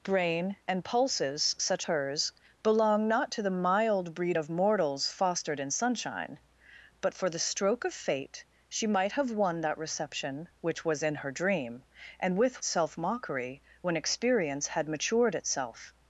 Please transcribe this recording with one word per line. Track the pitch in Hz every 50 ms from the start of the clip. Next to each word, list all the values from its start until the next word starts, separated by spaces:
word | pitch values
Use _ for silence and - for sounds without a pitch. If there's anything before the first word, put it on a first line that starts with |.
| _
Brain | 196 190 190 175 170 165 170 175 190 202 _ _
and | - 185 185 175
pulses | - - 240 262 262 - - 160 135 139 151 - - - -
such | - - 190 175
hers | - - 170 147 139 139 139 175 - - _ _ _ - _ _
belong | - 220 220 220 220 214 214 208 214
not | 220 220 247 285 -
to | - -
the | 202 196 190 180
mild | 180 180 185 208 226 226 208 190 180 170 156
breed | 170 175 175 175
of | 160 151 156
mortals | 165 170 185 208 214 196 170 143 139 135 - -
fostered | - - 196 180 175 - - - 151 139
in | 135 139
sunshine. | 135 - 233 247 240 - - 143 110 90 82 - - - _ _ _ _ _ - - - - - _ _
But | - 190 -
for | - 190 180
the | 160 165
stroke | - - - - 202 196 240 240 -
of | 370
fate, | - - - - 151 135 135 - - - - _ _ _ _ _
she | - - 226
might | 214 208 190 185 208
have | - 285 285 247
won | 226 208 202 180 165 170
that | 156 151 147 -
reception | 160 156 - - 156 - - - - 143 135 143 170 - _ _
which | - 165 156 - -
was | 170 156 135
in | 156 156 151
her | 135 - 139
dream, | 131 - 170 196 196 165 131 117 117 127 - _ _ - - - - -
and | 190 185 180 190
with | 240 254 - -
self | - - - 180 160 151 -
mockery | - 165 180 226 254 - - 151 131 123 127 135 - _ - - _
when | - 180 170
experience | 156 - - - - 233 247 254 220 170 143 139 143 - -
had | - 165 151 151
matured | 156 147 - - 226 233 240 226 170
itself! | 135 - - - 143 131 117 - - - - _ _ _